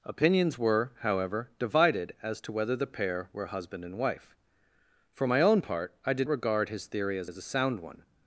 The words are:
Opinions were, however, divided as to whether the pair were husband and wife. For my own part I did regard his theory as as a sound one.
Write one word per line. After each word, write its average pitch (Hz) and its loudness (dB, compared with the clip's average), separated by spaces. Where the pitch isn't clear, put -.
Opinions 175 2
were, 113 2
however, 101 -2
divided 120 2
as 110 -4
to - -10
whether 107 0
the 127 -4
pair 92 -4
were 98 -6
husband 90 -8
and 92 -8
wife. 113 -4
For 135 -2
my 123 4
own 196 6
part 87 -4
I 135 2
did 131 0
regard 113 0
his 104 -6
theory 98 -2
as 87 -6
as 85 -10
a 95 -10
sound 131 0
one. 78 -14